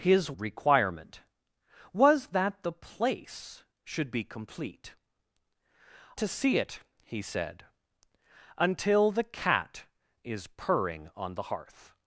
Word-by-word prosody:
His 185 -4 +5
requirement 105 - +2 0.7
was 275 +5 +7
that 195 +1 0
the 170 - -2
place 220 +8 -5 0.2
should 155 -5 -4
be 115 -3 -2
complete. 110 0 -11 1.2
"to 215 - -1
see 270 +6 +2
it," - - -1 0.2
he - - -7
said, - - -6 0.9
"until 205 +4 +4
the 235 +3 +1
cat 230 - 0 0.4
is 110 -5 -7
purring 80 -3 -2
on 95 -2 -7
the - - -5
hearth." - - -10
170 Hz, 110 wpm, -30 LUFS, -, 1.2 s, was